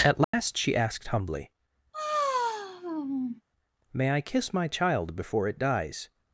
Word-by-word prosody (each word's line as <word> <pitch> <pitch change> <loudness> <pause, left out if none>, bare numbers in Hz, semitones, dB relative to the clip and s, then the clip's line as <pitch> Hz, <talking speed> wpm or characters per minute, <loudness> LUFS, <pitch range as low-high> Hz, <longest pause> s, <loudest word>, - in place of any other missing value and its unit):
At 145 0 +7
last 230 +10 +3
she 135 - +3
asked 115 -2 0
humbly," 95 -9 -2 2.4
May 130 +1 +2
I 145 +1 +3
kiss 250 - -1
my 180 -3 +2
child 155 - +1
before 95 +5 -1
it 105 - -2
dies 130 - -1
135 Hz, 125 wpm, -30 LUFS, 110-160 Hz, 2.4 s, At